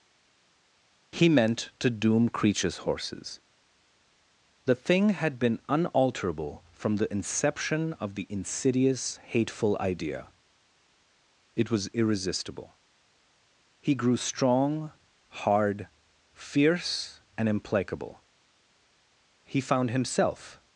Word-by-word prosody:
He 170 - +6
meant 115 -7 +4
to 130 - +2
doom 110 +1 +3
Creech's 105 -3 +1
horses. - - -5 1.3
The 125 - +5
thing 180 - +3
had 160 -9 -1
been 120 -2 +1
unalterable 130 - 0
from 105 -1 -2
the 110 +1 -1
inception 150 - -1
of 105 -2 -6
the 100 -2 -7
insidious, 130 +6 0
hateful 110 -3 0
idea. 90 -3 -4 1.3
It 115 0 0
was 100 -5 -1
irresistible. 105 -7 -2 1.1
He 145 - +2
grew 120 -1 +2
strong, 140 +6 +1 0.5
hard, 105 0 +2 0.4
fierce, 160 +4 +1 0.2
and 110 - 0
implacable. 105 -2 -3 1.2
He 140 - -1
found 130 -1 +1
himself. 125 0 -1
120 Hz, 90 wpm, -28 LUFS, 105-140 Hz, 1.3 s, He